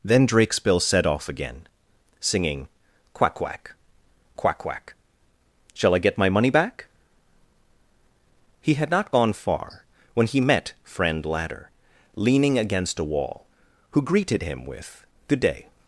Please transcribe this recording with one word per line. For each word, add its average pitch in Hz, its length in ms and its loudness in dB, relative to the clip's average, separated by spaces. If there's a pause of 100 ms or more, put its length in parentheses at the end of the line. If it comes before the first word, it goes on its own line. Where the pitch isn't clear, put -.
Then 127 240 4
Drakesbill 110 540 2
set 87 240 2
off 76 240 -2
again, 69 380 -10 (520)
singing, 76 480 -2 (460)
"Quack, - 220 0
quack! - 380 -10 (600)
Quack, - 220 0
quack! - 380 -12 (800)
Shall 92 220 2
I 90 40 2
get 98 180 0
my 98 120 2
money 107 200 2
back?" 165 380 -2 (1700)
He 156 160 0
had 151 140 -4
not 185 220 -2
gone 117 240 2
far - 500 -4 (300)
when 117 140 2
he 135 140 0
met 127 320 0 (100)
Friend 80 420 -4
Ladder, 80 460 -6 (440)
leaning 135 420 2
against 101 420 -2
a 87 40 -2
wall, 76 420 -6 (460)
who 151 100 2
greeted 135 420 -2
him 65 220 -8
with," - 400 -16 (220)
Good 139 120 0
day 92 300 -2 (180)